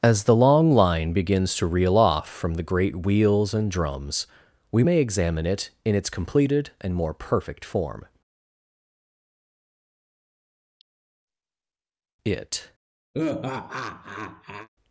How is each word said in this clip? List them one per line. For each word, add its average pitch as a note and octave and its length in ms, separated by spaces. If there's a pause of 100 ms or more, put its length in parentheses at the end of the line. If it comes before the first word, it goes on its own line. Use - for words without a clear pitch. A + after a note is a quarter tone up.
As A2+ 200
the A#2 120
long D3 380
line E2 400
begins F#2+ 440
to F#2 100
reel F2+ 280
off F2+ 320
from - 280
the E2+ 80
great F2+ 420
wheels G#2 480
and G#2+ 160
drums, C#2+ 560 (460)
we A#2 120
may E3+ 180
examine F2 460
it F#2+ 260 (140)
in G#2+ 100
its G2 160
completed C#3+ 580 (120)
and F#2 140
more D#2+ 200
perfect - 500
form. D#2 400 (4000)
It - 440 (2250)